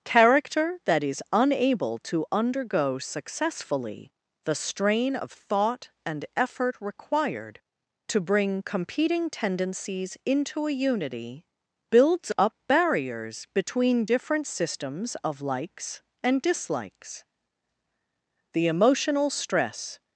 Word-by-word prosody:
Character 290 +9 +5
that 165 -6 +3
is 140 -1 -3
unable 255 - +3
to 160 +4 -3
undergo 215 - 0
successfully 145 - -5 0.3
the 155 - 0
strain 215 - +1
of - - -7
thought 215 +4 -1
and 155 -3 -6
effort 250 0 0
required 295 +9 -3 0.5
to 220 - +2
bring 195 0 +1
competing 315 - -1
tendencies 185 -4 -4
into 285 +3 0
a - - -1
unity, 150 - -3 0.5
builds 280 - +6
up 200 +4 +3
barriers 130 - +1
between 245 +4 +2
different 255 +7 0
systems 170 - -4
of 150 -2 -3
likes 140 +5 -6 0.2
and 255 +2 +2
dislikes. 350 0 -4 1.3
The 165 +1 +2
emotional 280 - +4
stress - - -2
220 Hz, 100 wpm, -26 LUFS, 165-270 Hz, 1.3 s, builds